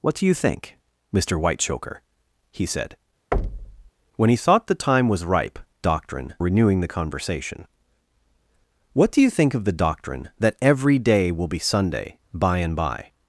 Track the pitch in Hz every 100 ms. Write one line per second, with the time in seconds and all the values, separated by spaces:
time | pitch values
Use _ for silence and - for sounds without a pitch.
0 | 156 - 190 175 120 - - _ _ _
1 | _ 98 - 82 85 76 - 67 - -
2 | _ _ _ _ _ - 90 - 117 -
3 | _ _ _ - - - - - - _
4 | _ - 110 120 - 208 - 185 - 131
5 | 123 95 85 92 53 - - _ 90 80
6 | - 69 64 - 90 101 110 95 87 -
7 | 80 71 - 78 - - - _ _ _
8 | _ _ _ _ _ _ _ _ _ 131
9 | 202 - 269 - 147 123 101 82 82 78
10 | - 65 60 _ 107 - 131 139 139 139
11 | 117 104 90 85 87 85 - 104 95 69
12 | - _ _ 80 92 90 82 80 78 57
13 | - _